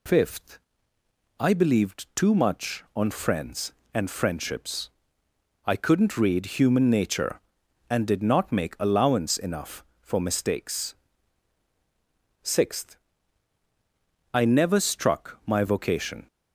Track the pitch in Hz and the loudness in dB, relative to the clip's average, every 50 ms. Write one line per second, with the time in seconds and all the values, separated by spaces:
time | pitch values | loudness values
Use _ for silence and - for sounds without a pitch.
0 | _ - 185 160 101 - - - _ - - _ _ _ _ _ _ _ _ _ | _ 2 2 2 2 0 -4 -16 _ -20 -20 _ _ _ _ _ _ _ _ _
1 | _ _ _ _ _ _ _ _ 131 170 208 175 180 156 131 110 104 95 - - | _ _ _ _ _ _ _ _ 0 0 2 2 2 4 4 4 2 0 -4 -16
2 | - _ _ - 180 208 220 190 127 104 85 _ - - - - - _ _ 107 | -20 _ _ 0 2 2 4 4 2 2 0 _ -8 -10 -10 -12 -14 _ _ -2
3 | 107 107 - - - - 95 78 69 60 62 - - - _ _ _ _ - 113 | -2 -2 -4 -4 -2 -2 -2 -2 -4 -8 -10 -10 -10 -10 _ _ _ _ -4 -4
4 | 101 90 - - - 101 87 80 - - 71 58 _ - - - - - _ _ | -4 -4 -4 -2 -2 -2 -2 -2 -6 -8 -8 -8 _ -10 -10 -10 -10 -12 _ _
5 | _ _ _ _ _ _ _ _ _ _ _ _ _ 107 98 - - - 160 175 | _ _ _ _ _ _ _ _ _ _ _ _ _ -4 -2 -2 2 2 2 4
6 | 220 202 - 120 110 98 90 90 95 98 - - 135 127 123 131 131 123 117 107 | 2 0 2 2 2 2 2 0 -2 -6 0 2 2 4 4 4 4 4 4 2
7 | 92 - - - 73 - - - _ _ _ _ _ _ _ _ _ _ 120 117 | 0 -2 -2 -4 -4 -4 -6 -12 _ _ _ _ _ _ _ _ _ _ -2 -2
8 | 110 104 104 92 104 107 127 170 196 - 120 98 82 - - - 104 101 101 104 | 2 0 0 0 2 2 2 2 0 0 -2 -2 -2 -4 -6 -4 -2 0 2 2
9 | 120 139 135 104 80 - - - 95 90 85 76 73 - - - - _ _ _ | 2 2 2 0 -2 -4 -6 -6 -4 -8 -8 -8 -10 -14 -16 -18 -20 _ _ _
10 | _ - - 98 87 90 - - - 107 85 - _ - - - - - - _ | _ -4 -2 -2 -2 -2 -4 -4 -2 -4 -4 -4 _ -10 -8 -8 -8 -10 -12 _
11 | _ _ _ _ _ _ _ _ _ _ _ _ _ _ _ _ _ _ _ _ | _ _ _ _ _ _ _ _ _ _ _ _ _ _ _ _ _ _ _ _
12 | _ _ _ _ _ _ _ _ _ - - - - - - - - _ - _ | _ _ _ _ _ _ _ _ _ -2 0 0 0 0 -2 -12 -12 _ -20 _
13 | _ _ _ _ _ _ _ _ _ _ _ _ _ _ _ _ _ _ _ _ | _ _ _ _ _ _ _ _ _ _ _ _ _ _ _ _ _ _ _ _
14 | _ _ _ _ _ _ - 123 120 117 120 139 165 170 196 202 - - - - | _ _ _ _ _ _ 0 2 4 4 4 4 4 4 2 0 0 -2 -6 0
15 | - 113 76 - _ - - _ _ - 110 104 104 98 104 98 - - 90 78 | 0 0 0 0 _ -20 -20 _ _ 0 0 0 2 2 0 0 0 -2 -2 -2
16 | - - - 60 - _ _ _ _ _ | -2 -8 -10 -12 -16 _ _ _ _ _